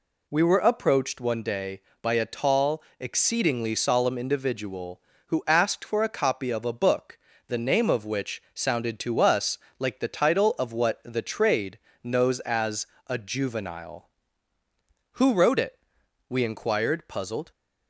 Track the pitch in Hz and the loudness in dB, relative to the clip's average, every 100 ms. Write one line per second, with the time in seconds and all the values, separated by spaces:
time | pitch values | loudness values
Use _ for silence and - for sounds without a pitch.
0 | _ _ _ 147 170 185 208 226 170 135 | _ _ _ 0 4 6 4 2 2 2
1 | 127 - 120 117 110 98 98 95 _ _ | 0 -4 -2 -2 -2 -2 -4 -8 _ _
2 | 117 117 110 - 143 135 143 156 _ _ | 0 0 -2 -2 0 2 0 -2 _ _
3 | 127 - - 233 180 123 113 110 - 123 | -6 -2 0 2 0 0 -2 -2 2 2
4 | 123 127 127 139 131 110 104 95 90 90 | 2 -2 -2 -2 -2 -4 -6 -8 -10 -12
5 | _ _ _ 160 - 165 196 - - 208 | _ _ _ -4 2 2 2 -2 -4 -2
6 | 214 - 139 - 123 113 117 120 190 98 | -2 0 -2 -2 -4 -2 -4 0 2 2
7 | - - _ _ _ 120 117 185 220 123 | -4 -20 _ _ _ -4 0 2 2 0
8 | 107 104 98 - _ - - 120 117 110 | 0 -4 -4 -12 _ -4 -2 0 -2 -4
9 | 123 113 165 107 - - _ _ 131 - | -4 2 2 2 -2 -6 _ _ -6 -4
10 | 120 - 151 175 214 - 120 117 117 - | -8 0 2 4 2 0 -4 0 0 0
11 | 123 117 - - 220 135 98 - _ _ | -6 -6 -6 0 2 2 -2 -12 _ _
12 | 120 123 127 127 - 113 110 104 - _ | -2 2 2 0 -2 -2 -2 -4 -10 _
13 | - 123 98 123 135 113 95 85 85 82 | -8 -8 -6 -4 -2 -4 -8 -10 -12 -16
14 | _ _ _ _ _ _ _ _ _ _ | _ _ _ _ _ _ _ _ _ _
15 | _ - 269 202 190 254 98 _ _ _ | _ 2 2 6 4 4 -2 _ _ _
16 | _ _ _ 127 117 110 113 107 117 160 | _ _ _ -2 -2 -2 -2 0 0 -4
17 | - 107 95 113 170 _ _ _ | -6 -8 -6 -8 -10 _ _ _